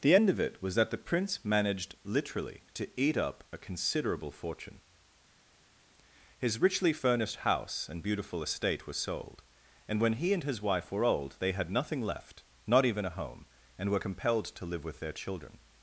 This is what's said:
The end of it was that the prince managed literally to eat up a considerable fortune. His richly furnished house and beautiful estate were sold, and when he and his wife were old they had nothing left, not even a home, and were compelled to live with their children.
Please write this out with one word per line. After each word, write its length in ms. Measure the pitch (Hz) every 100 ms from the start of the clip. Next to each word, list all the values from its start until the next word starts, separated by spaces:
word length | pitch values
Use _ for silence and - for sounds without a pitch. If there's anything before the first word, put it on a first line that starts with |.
The 140 | 139
end 160 | 185 214
of 100 | 110
it 240 | 76 -
was 140 | 95 92
that 140 | 113
the 140 | 113
prince 400 | - 170 196 -
managed 520 | 104 107 104 95 87 -
literally 580 | - 120 151 101 69 - -
to 140 | - 104 -
eat 180 | 143 131
up 260 | 73 - -
a 60 | -
considerable 720 | - 90 - 156 123 82 76
fortune. 500 | - 85 78 - - - - _ _ _ _ _ _ _ _ _ - _ - - -
His 220 | 123 110
richly 320 | 185 - 180
furnished 440 | - 127 120 110 -
house 520 | 117 78 52 - -
and 140 | 82
beautiful 400 | 92 104 98 87
estate 420 | 76 - 101 80
were 80 | -
sold, 500 | 71 - 82 - - - - - - -
and 140 | 107
when 140 | 113
he 180 | 113 175
and 100 | 196
his 180 | 139 113
wife 300 | 101 92 -
were 140 | 101
old 320 | 120 82 69 -
they 140 | 95
had 180 | 95 85
nothing 320 | 107 131 147
left, 400 | 107 73 - - - - -
not 180 | 123
even 200 | 127 104
a 60 | 95
home, 360 | 85 69 60 - - - -
and 120 | 98
were 100 | 98
compelled 480 | - 92 120 117 92
to 200 | - 90
live 200 | 85 78
with 140 | -
their 120 | 78
children. 480 | - - 92 73 - - -